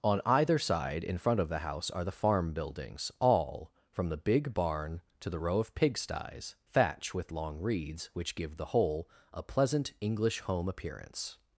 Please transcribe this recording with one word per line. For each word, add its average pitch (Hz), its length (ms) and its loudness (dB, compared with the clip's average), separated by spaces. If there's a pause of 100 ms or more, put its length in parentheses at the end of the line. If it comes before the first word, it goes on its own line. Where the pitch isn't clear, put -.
On 160 220 4
either 147 320 4
side 78 460 0
in 90 160 -2
front 117 200 2
of 82 100 0
the 80 100 -2
house 76 320 -4
are 90 120 -6
the 90 80 -2
farm 92 420 2
buildings, 76 680 -6
all, 90 520 2 (200)
from 90 180 -2
the 78 80 -2
big 127 360 2
barn 80 480 -2 (180)
to - 100 -6
the 85 80 -2
row 85 220 2
of - 160 -4
pigsties, - 800 -2 (120)
thatch - 460 2
with 90 180 -4
long 80 300 -4
reeds, 80 520 -4
which 85 200 -4
give 80 240 -6
the - 100 -6
whole 85 400 2 (240)
a 85 120 -10
pleasant 139 580 0
English 110 380 0
home 90 280 0
appearance. - 680 -8 (240)